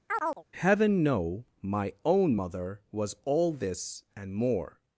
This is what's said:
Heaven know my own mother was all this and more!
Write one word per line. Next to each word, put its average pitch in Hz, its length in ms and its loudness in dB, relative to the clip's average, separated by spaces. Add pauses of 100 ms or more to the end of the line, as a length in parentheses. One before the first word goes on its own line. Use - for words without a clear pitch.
(580)
Heaven 202 440 4
know 104 420 0 (160)
my 98 320 -2 (120)
own 175 320 4
mother 92 500 -4 (100)
was 107 320 -4
all 165 280 2
this 104 500 -6 (140)
and 98 180 -10
more! 110 460 -2 (160)